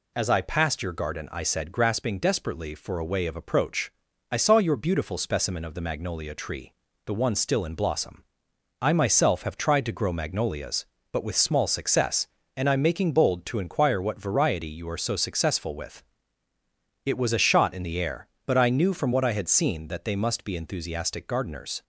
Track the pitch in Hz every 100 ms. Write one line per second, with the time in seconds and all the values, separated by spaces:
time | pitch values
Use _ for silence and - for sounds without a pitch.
0 | _ 123 113 101 - 151 156 - 95 85
1 | 80 80 76 82 82 - 78 107 117 110
2 | 120 98 175 196 - 78 80 76 - 90
3 | 82 95 85 80 - 147 82 - - _
4 | _ _ _ - - 220 175 127 156 180
5 | - 90 - 101 - 87 82 80 85 78
6 | 87 82 76 76 - 73 64 _ _ _
7 | - 104 123 101 - 123 80 80 101 80
8 | - - _ _ _ _ _ _ 131 170
9 | 120 - 139 90 104 - - 143 120 -
10 | 101 85 78 95 113 76 67 - - _
11 | _ 123 107 - - 151 101 - - 165
12 | - - - _ _ - 139 135 156 170
13 | 180 147 123 90 - 113 87 - 151 101
14 | 98 90 98 110 151 90 82 78 82 82
15 | - 98 - - 156 - 80 73 64 -
16 | _ _ _ _ _ _ _ _ _ _
17 | 139 120 120 110 - 180 104 92 87 85
18 | 82 64 - _ - 127 123 127 185 185
19 | 135 127 127 104 90 - 160 80 76 87
20 | - 98 113 - - 87 82 92 80 82
21 | 82 87 - 123 110 69 67 -